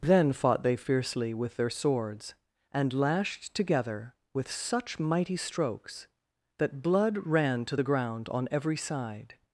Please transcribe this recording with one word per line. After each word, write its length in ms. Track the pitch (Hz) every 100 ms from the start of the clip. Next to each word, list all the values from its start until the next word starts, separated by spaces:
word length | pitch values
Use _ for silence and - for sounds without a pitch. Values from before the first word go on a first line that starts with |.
Then 320 | 143 185 151
fought 300 | 135 131 -
they 120 | 123
fiercely 580 | 123 - 131 123 127 113
with 240 | 113 120 -
their 120 | 120
swords 640 | - 147 127 107 104 - - _ _ _
and 200 | 139 139
lashed 600 | 131 139 175 202 - -
together 640 | - 185 147 113 107 120 _ _
with 160 | 135 131
such 500 | - - 240 - -
mighty 380 | 156 170 180 180
strokes 720 | - - 139 101 - - - _ _ _ _ -
that 240 | 151 139
blood 440 | 156 190 220 208
ran 400 | 175 156 143 123
to 120 | 120
the 80 | 135
ground 460 | 139 139 120 113 113
on 180 | 127 127
every 280 | 147 151 156
side. 580 | - 147 117 107 110 - _